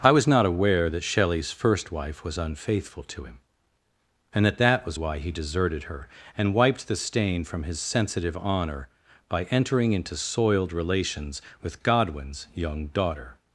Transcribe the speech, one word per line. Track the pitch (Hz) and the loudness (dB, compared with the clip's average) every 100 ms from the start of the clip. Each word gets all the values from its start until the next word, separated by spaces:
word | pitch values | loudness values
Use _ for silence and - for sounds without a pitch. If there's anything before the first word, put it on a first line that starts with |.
I | 131 | 8
was | 147 | 6
not | 147 131 101 | 6 4 4
aware | 87 101 90 82 | 4 2 4 2
that | 82 | -2
Shelley's | - - 90 85 80 | -2 2 2 0 -4
first | - 117 98 - | -2 0 0 -2
wife | 78 73 76 | -8 -8 -8
was | 85 82 | -8 -6
unfaithful | 80 76 - 104 - - | -6 -6 -4 -4 -4 -16
to | - - | -14 -14
him, | 67 - _ _ _ _ _ _ _ _ _ | -14 -18 _ _ _ _ _ _ _ _ _
and | 104 104 | 2 2
that | - | 4
that | 120 127 - | 4 4 -2
was | |
why | 80 80 76 | -6 -4 -4
he | 78 | -6
deserted | 80 73 87 90 78 | -6 -4 0 0 -2
her | - 71 69 - - - | -8 -12 -14 -20 -12 -2
and | 101 | 0
wiped | 101 127 135 - | 4 4 2 -4
the | 104 | -6
stain | - 117 101 87 82 | -2 0 0 -2 -4
from | 87 | -6
his | 80 82 | -6 -6
sensitive | - 123 107 - 85 82 | -2 0 0 -2 -4 -4
honor | 98 95 82 71 69 _ _ - _ | -2 0 -2 -6 -12 _ _ -20 _
by | 87 90 | -4 0
entering | 131 127 131 117 | 0 2 2 2
into | 101 85 85 | 0 -2 -6
soiled | - - 113 98 90 | -4 2 4 4 2
relations | 85 82 95 90 - 73 71 - - | -2 0 0 0 -4 -8 -10 -16 -12
with | - - | -10 -4
Godwin's | - 117 95 71 67 69 - | 2 2 2 -4 -10 -12 -10
young | - 82 76 76 | -4 -4 -4 -2
daughter. | 101 90 80 - - _ | 0 0 -2 -12 -20 _